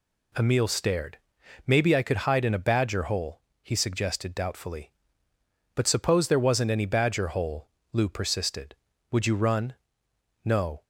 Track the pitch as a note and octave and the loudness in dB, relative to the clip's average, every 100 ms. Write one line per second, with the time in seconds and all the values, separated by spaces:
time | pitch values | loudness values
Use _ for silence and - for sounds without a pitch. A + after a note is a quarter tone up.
0 | _ _ _ - A#2 B2+ A2 - G#2+ F2+ | _ _ _ -2 2 2 2 0 -2 -2
1 | D2+ - _ _ - - - C3+ D#3+ C#3+ | -6 -16 _ _ -20 -12 2 4 6 2
2 | - A2+ - C3+ B2 G2+ G#2 A#2+ B2+ G2+ | 2 -2 2 2 2 0 2 2 2 -2
3 | E2+ G2+ D#2 - _ _ - A#2 G#2+ F#2 | -2 -4 -4 -12 _ _ -6 -4 -4 -4
4 | G2 - F#2+ F2+ F#2 - F2+ D#2+ C#2+ _ | -4 -4 -8 -6 -6 -6 -10 -10 -12 _
5 | _ _ _ _ _ _ _ - A#2+ - | _ _ _ _ _ _ _ -2 0 0
6 | - E3+ D#3+ C#3+ B2+ A#2 A2+ A2 G2+ A2+ | 2 2 4 2 4 2 0 0 0 0
7 | A#2 G#2 F#2 F#2+ E2 D2 - _ _ A2+ | 0 0 -2 -2 -4 -6 -14 _ _ 0
8 | G2+ - G2 - - - C#2+ - _ _ | 0 -2 -4 -4 -4 -8 -14 -20 _ _
9 | _ A#2+ A2 G#2 A2+ A2 A#2+ - _ _ | _ -2 0 2 2 0 -4 -10 _ _
10 | _ _ _ _ A2+ A2 F2 D2 | _ _ _ _ 0 0 0 -6